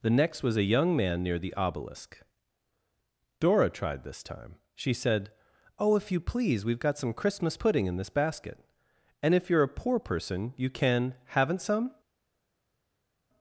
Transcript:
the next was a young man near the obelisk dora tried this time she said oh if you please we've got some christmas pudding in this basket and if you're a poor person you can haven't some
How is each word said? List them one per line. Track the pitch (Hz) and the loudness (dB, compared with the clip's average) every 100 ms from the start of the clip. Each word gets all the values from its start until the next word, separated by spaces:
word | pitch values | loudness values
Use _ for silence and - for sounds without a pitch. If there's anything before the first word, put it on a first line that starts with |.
the | 117 | 4
next | 120 160 - | 4 2 0
was | 127 110 | 0 2
a | |
young | 101 117 175 | 4 4 4
man | 160 92 87 | 2 2 0
near | 90 87 | 0 -2
the | 90 | -2
obelisk | - 92 80 62 - - - _ _ _ _ _ _ _ _ _ _ _ _ | -2 -2 -2 -10 -12 -18 -20 _ _ _ _ _ _ _ _ _ _ _ _
dora | 165 208 101 | 2 4 2
tried | - 85 69 | 0 -6 -6
this | 65 - | -10 -14
time | - - 57 85 _ | -14 -14 -14 -20 _
she | - 139 | -8 -4
said | 120 127 107 98 _ _ _ _ - | -2 0 0 -2 _ _ _ _ -2
oh | 208 | 2
if | 208 - | 2 0
you | 180 | -4
please | 170 240 226 113 | -2 -2 0 0
we've | 107 117 | 0 0
got | 147 - | -2 -2
some | 123 | -4
christmas | 113 - - 165 | -2 -2 0 -4
pudding | - 220 160 92 | 0 0 2 0
in | 90 | -2
this | 95 | -2
basket | 147 156 - - - _ _ _ _ _ _ | -2 -2 -4 -14 -16 _ _ _ _ _ _
and | 151 | 2
if | 180 180 | 2 4
you're | 165 | 4
a | 139 | 4
poor | - 240 247 | 0 -2 -2
person | - 85 - 92 113 135 | 0 -4 -2 -4 -4 -4
you | 127 | -6
can | - 131 123 123 127 - | 0 2 2 0 -6 -4
haven't | 135 135 185 | 0 0 -2
some | - 208 247 - _ _ _ _ _ _ _ _ _ _ _ _ _ _ | -2 -2 -2 -8 _ _ _ _ _ _ _ _ _ _ _ _ _ _